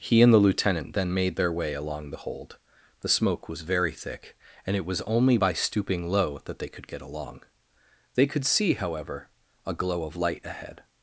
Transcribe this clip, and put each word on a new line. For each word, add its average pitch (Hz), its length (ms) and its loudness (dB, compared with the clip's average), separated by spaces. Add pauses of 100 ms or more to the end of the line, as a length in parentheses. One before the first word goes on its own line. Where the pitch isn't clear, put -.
He 117 200 6
and 120 100 10
the 110 60 10
lieutenant 95 560 2
then 92 180 0
made 92 220 0
their 90 160 0
way 80 240 -2
along 76 340 -6
the 73 80 -10
hold. 67 400 -10 (440)
The - 60 -6
smoke 95 400 0
was 80 140 -8
very 87 300 0
thick, - 440 -12 (300)
and 98 100 -2
it 98 80 -2
was 92 180 -2
only 120 360 4
by 95 180 4
stooping 90 560 -2
low 87 360 0
that - 160 -8
they - 80 -6
could - 180 -16
get 71 160 -10
along. 71 400 -10 (720)
They 127 100 4
could 139 220 -2
see, 196 280 2
however, 78 520 -6 (400)
a 92 80 -2
glow 87 300 -2
of 80 100 -8
light 85 320 -2
ahead. - 360 -12 (200)